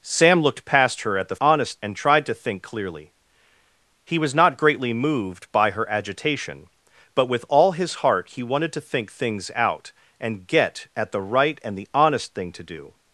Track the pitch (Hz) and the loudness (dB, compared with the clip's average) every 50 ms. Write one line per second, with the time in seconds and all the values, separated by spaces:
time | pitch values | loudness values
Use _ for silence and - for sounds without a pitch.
0 | _ - - - 165 170 185 175 151 139 - - _ - - 139 131 123 - - | _ -6 2 4 6 6 6 6 4 2 0 -2 _ 2 4 4 4 4 0 -4
1 | - 113 98 95 92 - - - 135 147 160 151 120 - - _ - 104 101 - | -4 -2 -2 -2 -2 -4 -4 0 2 2 4 2 0 -6 -6 _ -10 -10 -10 -2
2 | - 147 147 156 143 - 110 - - 123 101 90 - - - 110 98 92 82 76 | 2 2 2 2 2 -2 -8 -6 -6 -6 -6 -6 -10 -10 -8 -8 -8 -8 -10 -12
3 | 76 _ _ _ _ _ _ _ _ _ _ _ _ _ _ _ _ _ _ _ | -18 _ _ _ _ _ _ _ _ _ _ _ _ _ _ _ _ _ _ _
4 | _ - 165 165 156 143 127 156 170 175 131 - 151 151 143 120 131 120 113 117 | _ -4 -2 -2 0 0 4 4 4 4 4 4 2 2 2 2 -2 -2 -2 0
5 | 131 151 156 127 101 92 90 - - _ - 107 107 107 92 107 113 104 107 104 | 0 0 -2 -2 -4 -6 -8 -12 -18 _ 2 2 2 2 0 -4 -4 -2 -4 -4
6 | 104 104 92 - - 151 143 127 - - 71 69 69 _ _ _ _ _ _ _ | -4 -6 -12 -6 -4 -4 -4 -4 -8 -12 -14 -16 -20 _ _ _ _ _ _ _
7 | _ _ _ 131 131 127 123 117 - _ 147 143 170 190 170 156 180 165 - - | _ _ _ -2 0 0 -2 -4 -2 _ 4 4 4 4 2 -2 -6 -6 -6 0
8 | - 135 107 92 90 - - 131 123 117 135 143 160 160 - 151 - - - 135 | 0 2 2 2 -2 -6 -12 -12 -6 -4 -2 -2 -2 -4 -6 -10 -8 -4 -6 -6
9 | 107 - - - 135 117 107 101 87 - - 123 117 101 82 - - - _ _ | -6 -6 -8 -6 -4 -4 -4 -6 -8 -10 -4 -2 0 0 -2 -4 -10 -20 _ _
10 | _ _ _ _ - 113 110 95 92 - 156 160 120 85 _ - - _ _ 120 | _ _ _ _ -8 -6 -6 -8 -8 0 2 2 2 2 _ -12 -20 _ _ -8
11 | 110 - - 101 95 98 117 131 139 156 151 - - 113 101 95 104 _ - 139 | -6 -4 -6 -8 -6 0 0 2 2 0 -2 -6 -10 -8 -8 -8 -10 _ 2 4
12 | 151 156 143 113 - - _ 104 92 87 82 - 87 80 85 78 71 - _ _ | 4 4 4 0 -6 -8 _ -10 -10 -10 -10 -14 -16 -14 -14 -14 -14 -18 _ _
13 | _ _ | _ _